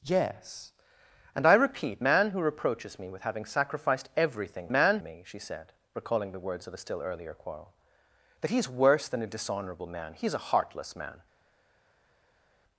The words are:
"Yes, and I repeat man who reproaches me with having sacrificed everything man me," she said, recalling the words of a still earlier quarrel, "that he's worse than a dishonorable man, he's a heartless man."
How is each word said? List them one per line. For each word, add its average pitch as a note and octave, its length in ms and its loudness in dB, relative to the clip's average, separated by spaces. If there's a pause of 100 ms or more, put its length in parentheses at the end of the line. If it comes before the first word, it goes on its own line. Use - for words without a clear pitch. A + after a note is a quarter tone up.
"Yes, - 680 -2 (640)
and C#3 100 0
I E3 80 12
repeat G#3+ 500 2
man F3+ 280 4
who F#3 100 -2
reproaches C#3+ 560 -2
me F#2 120 -8
with F#2+ 120 -10
having A2 240 -4
sacrificed C#3 720 0
everything G#2+ 580 -2
man F#3 280 4
me," E2 240 -12
she - 140 -14
said, D#2+ 340 -10 (220)
recalling G#2+ 380 -2
the F#2 120 -10
words F2+ 240 -6
of F2 60 -10
a F#2 60 -12
still F2 240 -6
earlier E2+ 320 -6
quarrel, D#2 400 -12 (640)
"that - 80 -2
he's G#3 200 0
worse C3 380 4
than A#2+ 140 -4
a A2 60 -2
dishonorable G2 580 -6
man, E2+ 300 -8
he's G#3 180 -2
a - 160 -6
heartless - 460 0
man." E2 260 -10 (1600)